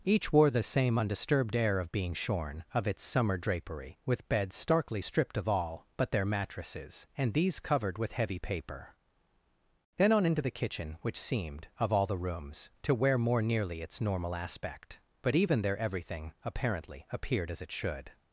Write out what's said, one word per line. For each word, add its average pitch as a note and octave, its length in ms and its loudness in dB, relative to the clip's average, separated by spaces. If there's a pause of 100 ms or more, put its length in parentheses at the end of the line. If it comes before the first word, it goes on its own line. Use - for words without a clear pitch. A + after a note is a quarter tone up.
Each G#3 300 2
wore D3+ 160 8
the A#2 140 2
same B2+ 340 2
undisturbed A2 580 0
air A2 220 2
of F2+ 140 -2
being F2+ 240 -2
shorn D#2+ 480 -2 (100)
of A2 140 0
its - 160 -2
summer G#2+ 340 4
drapery, E2 680 -4
with - 240 0
beds G2+ 280 0
starkly D3 480 0
stripped - 340 -2
of G#2+ 140 -2
all E2+ 380 -2 (100)
but C3 140 0
their G2+ 140 2
mattresses, G2 800 -6 (120)
and B2 160 0
these E3+ 260 2
covered G#2+ 380 -2
with A2 160 -4
heavy G2+ 260 -2
paper. - 560 -8 (1040)
Then G#3 160 6
on G#3 120 4
into D#3+ 160 4
the B2+ 100 -2
kitchen, E2 500 -4
which - 180 -2
seemed, D#2+ 480 -2 (120)
of G#2+ 120 2
all G2+ 140 4
the G2 120 -2
rooms, E2+ 520 -6 (140)
to C#3 120 2
wear C3 220 2
more A#2 240 2
nearly G#2+ 400 0
its - 180 -8
normal F#2 360 0
aspect. - 640 -8 (220)
But B2 140 0
even D#3+ 280 4
there G2 140 0
everything, F2+ 560 -4 (120)
apparently, D#2+ 680 -4
appeared F2 400 -2
as E2 100 -6
it D#2 100 -10
should. C#2+ 400 -4 (220)